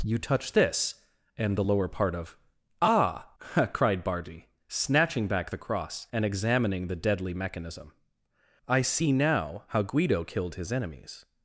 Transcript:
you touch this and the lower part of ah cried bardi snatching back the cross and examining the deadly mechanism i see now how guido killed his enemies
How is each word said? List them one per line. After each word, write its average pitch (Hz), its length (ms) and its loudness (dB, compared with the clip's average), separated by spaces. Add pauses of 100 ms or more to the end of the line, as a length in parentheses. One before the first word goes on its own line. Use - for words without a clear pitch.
you 110 140 0
touch - 360 -2
this - 520 2 (320)
and 104 200 0
the 101 60 2
lower 98 260 2
part 92 280 0
of 85 220 -10 (440)
ah 180 540 2 (380)
cried 101 300 2
bardi 87 440 -6 (200)
snatching 135 600 0
back 90 240 -2
the 92 80 -4
cross - 540 -6
and 110 140 0
examining 101 640 0
the 90 80 -4
deadly 92 380 0
mechanism 85 600 -8 (760)
i 127 140 4
see 151 300 2
now 131 560 2
how 107 140 2
guido 117 420 2
killed 90 320 -4
his 92 160 -6
enemies 85 540 -6 (180)